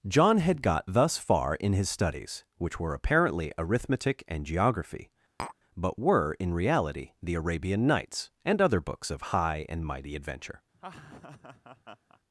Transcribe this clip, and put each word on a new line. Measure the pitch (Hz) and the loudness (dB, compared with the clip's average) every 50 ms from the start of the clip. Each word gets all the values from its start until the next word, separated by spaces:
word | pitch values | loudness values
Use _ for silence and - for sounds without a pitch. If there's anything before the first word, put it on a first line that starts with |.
| - | -4
John | 101 95 143 170 208 226 214 | 2 4 6 6 8 6 6
had | 160 175 180 143 - | 4 2 2 2 2
got | 98 82 78 - | 2 2 2 -2
thus | - 92 117 139 165 - - | 2 4 4 4 4 2 -4
far | - - 95 76 64 69 78 | 2 2 2 2 4 0 -2
in | - - 104 98 | 0 2 2 2
his | 95 98 | 2 2
studies, | - - - 104 82 73 - - - - - _ _ _ | 0 0 0 0 0 0 -4 -12 -12 -14 -14 _ _ _
which | _ 85 80 - - | _ -6 -6 -4 -4
were | 85 80 71 | -4 -4 -4
apparently | 69 - - 151 160 175 127 73 87 80 73 - - | -4 0 2 4 4 4 2 0 -2 -4 -4 -4 -6
arithmetic | 82 82 110 123 - - 135 - - 135 139 - - | 0 0 0 0 2 0 -2 0 0 -4 -4 -4 -6
and | - 82 78 73 | -6 -6 -6 -4
geography, | 78 80 87 101 131 117 95 78 - - - - _ _ _ _ _ _ _ - - - _ _ _ _ | -2 0 2 2 2 2 0 -6 -8 -10 -14 -14 _ _ _ _ _ _ _ -8 -8 -8 _ _ _ _
but | 87 85 90 - | -4 -4 -4 -2
were | - 120 175 196 113 78 76 - _ | 0 2 4 4 4 2 0 -2 _
in | 95 87 85 | -2 -2 0
reality | 85 87 131 160 147 87 76 69 69 65 - _ _ - | 0 2 2 2 2 0 -2 -4 -8 -12 -14 _ _ -6
the | 87 85 | -2 -2
Arabian | 82 80 85 85 80 73 90 98 104 120 | 0 0 0 -2 -2 -2 -2 0 2 2
Nights, | 143 147 92 - _ - - - - _ _ _ | 2 2 2 -2 _ -10 -10 -10 -12 _ _ _
and | - 208 196 | -2 2 2
other | 196 180 113 87 | 4 4 2 0
books | 71 69 - _ - - | 0 -4 -10 _ -8 -8
of | 76 69 - - | -8 -8 -6 -2
high | - 95 85 82 78 78 76 - | -2 0 0 0 -2 -4 -6 -6
and | - 82 82 | -6 -4 -4
mighty | 76 67 65 67 71 73 | -4 -6 -8 -8 -10 -10
adventure. | 73 69 71 67 65 - - - - _ _ _ _ - 190 175 - - - - - - 131 147 117 - 127 135 _ _ 123 127 _ _ 117 101 _ _ _ - _ _ _ | -8 -8 -8 -10 -10 -12 -14 -16 -16 _ _ _ _ -18 -18 -16 -16 -20 -20 -20 -20 -20 -20 -20 -20 -20 -20 -20 _ _ -20 -20 _ _ -20 -20 _ _ _ -20 _ _ _